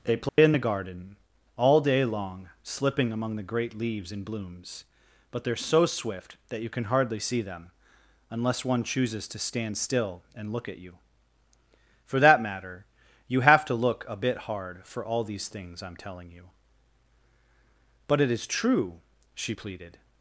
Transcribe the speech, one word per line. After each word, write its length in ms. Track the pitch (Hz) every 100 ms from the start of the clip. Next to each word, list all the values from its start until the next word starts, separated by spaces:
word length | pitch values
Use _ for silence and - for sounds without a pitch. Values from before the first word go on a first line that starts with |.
They 120 | -
play 280 | 113 - -
in 100 | 156
the 80 | 151
garden, 580 | 120 98 95 90 92 101 _ _ _ -
all 240 | 127 151
day 240 | 143 131
long, 420 | 127 107 95 92 87 -
slipping 480 | - - 139 135 123
among 240 | 110 110
the 80 | 107
great 340 | 92 117 117 107
leaves 360 | 117 107 87
and 100 | 104
blooms, 640 | 98 107 92 87 85 - - _ _ _ _
but 100 | 123
they're 140 | 127 113
so 280 | - 156
swift 520 | 123 - 113 95 - - _
that 100 | 113
you 80 | 113
can 160 | -
hardly 340 | 107 131 123 107
see 220 | - 123
them, 300 | 98 85 87 _ _ _ _ _ _
unless 320 | 117 123 120
one 220 | 127 123
chooses 420 | 113 131 123 107 -
to 120 | 107
stand 380 | - 123 110 104
still 460 | - 131 104 90 _
and 200 | 117 104
look 160 | 117 -
at 100 | 87
you. 140 | 90 87 _ _ _ _ _ _ _ _ _ _
For 160 | _ 135
that 200 | 147 143
matter, 440 | 110 95 92 90 - _ _ _ _
you 140 | 127
have 240 | 131 151
to 100 | -
look 300 | 117 120 113 -
a 80 |
bit 300 | 104 127 117
hard 400 | - 104 92 90
for 200 | - 123
all 200 | 110 117
these 240 | 107 101 -
things 340 | 107 87 87
I'm 140 | 95 87
telling 340 | 101 90 87
you." 120 | 87 92 _ _ _ _ _ _ _ _ _ _ _ _ _ _ _ -
"But 140 | 147
it 100 | 139
is 160 | 117 -
true?" 540 | - 240 233 95 85 _ _ _
she 180 | - -
pleaded. 460 | 107 104 92 85 - _ _